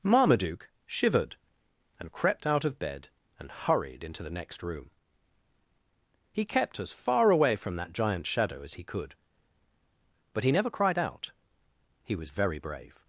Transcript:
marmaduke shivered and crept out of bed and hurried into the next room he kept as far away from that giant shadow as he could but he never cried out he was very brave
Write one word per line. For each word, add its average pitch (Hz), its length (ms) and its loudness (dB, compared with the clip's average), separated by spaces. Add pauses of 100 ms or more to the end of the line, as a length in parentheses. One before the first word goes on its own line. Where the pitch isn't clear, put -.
marmaduke 147 640 4 (180)
shivered 123 480 0 (640)
and - 120 -12
crept - 360 -2
out 151 180 0
of 139 140 -4
bed 71 300 -8 (280)
and 73 140 -16
hurried 73 520 -2
into 80 200 -10
the 80 80 -8
next 85 320 -8
room 78 260 -8 (1400)
he 214 140 0
kept - 340 -2
as 98 100 -6
far 240 400 4
away 151 260 6
from 95 200 -6
that 85 160 -6
giant 101 340 0
shadow 87 360 0
as 71 120 -12
he 87 100 -12
could 78 300 -8 (1160)
but 110 120 -2
he 131 80 6
never 214 180 2
cried 185 280 0
out - 340 -6 (720)
he 107 120 -2
was 80 140 -8
very 92 280 -2
brave 69 400 -12 (100)